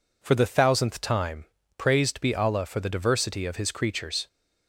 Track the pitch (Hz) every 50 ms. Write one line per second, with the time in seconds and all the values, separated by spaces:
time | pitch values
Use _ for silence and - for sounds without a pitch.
0 | _ _ _ _ _ - 139 117 123 - - - 135 131 131 - 135 113 - -
1 | - - 120 104 90 82 80 78 76 _ _ _ _ _ _ - - 131 135 139
2 | 143 131 - - - 127 110 - 104 110 107 101 92 - - 110 92 98 98 92
3 | 90 113 127 - - 113 - 101 92 87 87 - 104 - - - 123 110 98 -
4 | - 78 - - - _ _ _ _ _ _ _ _